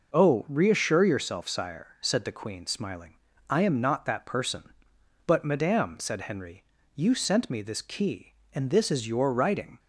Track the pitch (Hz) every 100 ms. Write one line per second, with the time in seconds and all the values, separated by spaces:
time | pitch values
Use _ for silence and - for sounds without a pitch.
0 | _ 151 185 113 - 143 202 208 - 160
1 | 202 127 - 95 - - 90 80 - _
2 | - 127 107 - 113 90 90 - 101 90
3 | 85 _ _ _ - 143 202 131 131 156
4 | - 107 - 123 127 - - _ _ _
5 | _ _ - 160 147 143 156 220 101 80
6 | - 104 - 101 90 87 _ _ _ -
7 | 185 254 - 233 - 117 104 104 - -
8 | 202 98 - _ _ 147 131 185 220 143
9 | 110 117 135 120 156 190 85 -